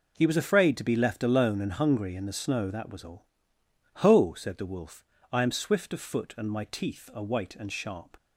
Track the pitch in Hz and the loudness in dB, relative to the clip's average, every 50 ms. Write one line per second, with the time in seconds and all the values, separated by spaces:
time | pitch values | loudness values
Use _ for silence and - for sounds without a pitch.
0 | _ _ _ _ 165 151 156 165 - - - 202 185 160 120 - 110 120 117 113 | _ _ _ _ 2 4 4 0 0 4 4 6 6 6 2 0 0 0 2 2
1 | 120 113 - - - 120 123 131 127 113 104 101 101 101 90 - 151 151 139 110 | 2 0 0 0 0 2 4 4 4 2 0 -2 -2 -4 -2 0 2 2 2 2
2 | 101 92 90 95 98 101 98 - - - 135 120 101 95 98 110 110 - 101 92 | 0 -6 -6 -6 -8 -8 -8 -6 -2 -2 -2 0 -2 -4 -4 -8 -10 -10 -14 -14
3 | - 85 85 - _ _ _ _ _ _ _ _ _ _ _ _ _ _ _ - | -14 -16 -16 -18 _ _ _ _ _ _ _ _ _ _ _ _ _ _ _ 2
4 | - 196 226 190 107 82 80 - - 104 90 - 101 90 95 92 80 - - - | 6 8 8 8 6 2 -2 -8 -8 -8 -8 -6 -8 -8 -8 -10 -10 -12 -16 -20
5 | _ _ _ _ _ _ - 123 123 123 - - - - 208 185 - - - - | _ _ _ _ _ _ -2 0 0 0 -2 -4 -2 -2 -2 -2 -2 -8 -10 -10
6 | - - - 131 - - - - 110 107 107 107 107 _ - - 196 156 139 - | -8 -6 -6 -6 -6 -6 -10 -8 -6 -4 -4 -6 -6 _ -8 -6 -6 -6 -8 -10
7 | - - 123 117 107 101 123 117 95 - - - 110 98 - - - 110 95 87 | -18 -16 -12 -12 -6 -4 -4 -4 -4 -6 -12 -12 -12 -10 -10 -8 -10 -10 -10 -12
8 | - _ - _ _ _ _ | -14 _ -20 _ _ _ _